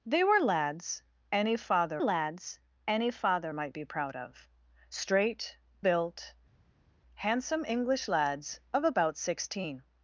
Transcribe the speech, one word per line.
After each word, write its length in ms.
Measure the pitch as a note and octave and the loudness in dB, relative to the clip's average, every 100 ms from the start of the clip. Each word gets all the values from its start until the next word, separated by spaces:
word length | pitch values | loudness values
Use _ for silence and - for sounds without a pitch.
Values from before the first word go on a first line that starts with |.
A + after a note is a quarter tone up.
They 200 | A3+ D#4+ | 0 2
were 160 | F#4+ G#4 | 6 6
lads 640 | C4 E3 D3 D#3+ - - _ _ _ | 4 2 0 -2 -8 -10 _ _ _
any 240 | G3+ G#3+ A3+ | 0 2 0
father 440 | - F#3 E3 D3+ | 2 2 2 0
lads 600 | B3 F3 D#3 E3+ - - _ _ - | 0 2 0 -4 -14 -16 _ _ -4
any 220 | A3 A#3+ | 0 0
father 420 | A#3+ G3+ F3+ E3 | 0 0 0 -2
might 220 | D3+ D3 | -6 -6
be 100 | D3+ | -8
proud 320 | D3 D#3 C#3+ C3 | -8 -4 -4 -6
of, 320 | B2 - - _ _ _ _ | -12 -16 -20 _ _ _ _
straight, 720 | - - G3 G#3+ A3 - - _ _ | -10 2 2 2 -2 -12 -14 _ _
built, 560 | G3 F3 E3+ - - - _ _ _ _ _ _ _ | 2 2 0 -6 -20 -20 _ _ _ _ _ _ _
handsome 500 | - G3+ A#3+ - D#4+ | -4 0 0 0 -4
English 420 | D#4 A#3+ B3 C4 - | 0 0 2 0 2
lads 520 | E3 D3 C#3+ D3 - _ | 2 2 0 -8 -14 _
of 120 | - | 2
about 340 | D4+ A3+ D#3+ - | 2 4 0 0
sixteen. 640 | - E3+ - G3+ E3 C3 _ _ | -6 -4 -6 -6 -8 -10 _ _